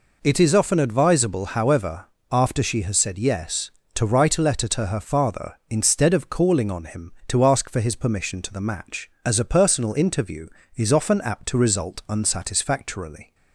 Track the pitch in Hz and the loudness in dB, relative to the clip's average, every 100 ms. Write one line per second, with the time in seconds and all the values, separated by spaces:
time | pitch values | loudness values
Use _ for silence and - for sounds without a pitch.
0 | _ _ 143 139 170 196 - 175 135 110 | _ _ 0 4 6 4 4 0 2 2
1 | 160 165 117 92 95 117 117 147 90 82 | 4 4 2 -2 -4 0 2 2 0 -10
2 | - _ _ 127 131 - 113 117 87 104 | -16 _ _ 0 0 0 -2 -2 -2 -2
3 | 110 92 127 101 82 - - _ _ - | -2 -2 -2 -2 -4 -8 -8 _ _ -2
4 | 110 123 156 - 156 127 110 - 101 107 | 2 4 4 2 0 0 -4 -4 -4 -6
5 | - 143 131 - - - _ 110 - - | -2 0 0 -4 -12 -16 _ -2 0 2
6 | 156 175 - - 180 165 104 90 82 87 | 2 2 -2 0 2 2 0 -6 -10 -14
7 | 85 - - 123 131 135 - 127 117 - | -16 -16 -2 4 4 4 0 -4 -4 -2
8 | 120 104 - 92 - 98 104 92 - - | -2 -2 -4 -8 -10 -6 -6 -6 -10 -14
9 | - _ - 107 117 175 190 - 110 120 | -14 _ -2 -2 2 4 4 2 -2 0
10 | 180 - 104 78 82 - _ - 110 147 | 0 0 -4 -8 -12 -20 _ -4 2 2
11 | - 202 120 104 - 123 120 98 85 - | 2 0 0 -6 -2 2 2 2 -4 -10
12 | - 107 104 90 - 101 - 139 - 101 | -6 -2 -2 -4 -4 -6 -4 -6 -6 -10
13 | 80 73 - _ _ | -12 -14 -20 _ _